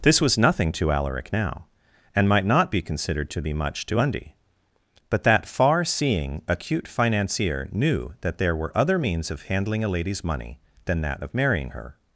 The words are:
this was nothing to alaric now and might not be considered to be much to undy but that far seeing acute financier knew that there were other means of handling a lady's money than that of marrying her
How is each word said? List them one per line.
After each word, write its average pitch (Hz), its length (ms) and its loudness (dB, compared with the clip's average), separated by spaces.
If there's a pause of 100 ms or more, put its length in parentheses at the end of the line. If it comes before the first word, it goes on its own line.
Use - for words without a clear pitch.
this 156 160 6
was 143 180 2
nothing 107 360 4
to 78 180 2
alaric 69 400 -2
now 101 340 -4 (500)
and 101 120 4
might 101 180 4
not 139 260 2
be 92 100 0
considered 76 500 -4
to 85 100 -4
be 76 120 -4
much 76 340 -4
to 107 120 0
undy 131 340 -2 (760)
but 107 140 0
that 110 220 4
far 156 400 2
seeing 80 640 -2
acute - 400 -4
financier 101 840 -2
knew 101 500 -2
that 85 160 -2
there 87 180 2
were 80 180 -4
other 160 240 2
means 87 320 -2
of - 140 -8
handling 107 400 -2
a 107 60 0
lady's 92 340 -2
money 64 360 -6 (260)
than 82 160 0
that 71 200 -4
of 71 120 -8
marrying 113 380 0
her 58 260 -14 (180)